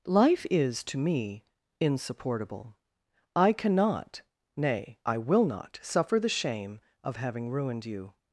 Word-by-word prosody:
Life 235 Hz, -, +6 dB
is 135 Hz, -10 st, +1 dB
to -, -, -5 dB
me 120 Hz, -9 st, -2 dB, 0.4 s
insupportable. 125 Hz, -6 st, -3 dB, 0.6 s
I 185 Hz, +5 st, +7 dB
cannot, 205 Hz, -1 st, +1 dB, 0.3 s
nay, 125 Hz, -5 st, -2 dB
I 115 Hz, -1 st, 0 dB
will 185 Hz, -, +4 dB
not -, -, -7 dB
suffer 205 Hz, +6 st, +2 dB
the 230 Hz, -, +1 dB
shame 105 Hz, -, -2 dB, 0.2 s
of 135 Hz, -4 st, -6 dB
having 120 Hz, -1 st, -5 dB
ruined 125 Hz, -5 st, -4 dB
you. 100 Hz, -3 st, -10 dB
130 Hz, 130 wpm, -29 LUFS, 115-185 Hz, 0.6 s, I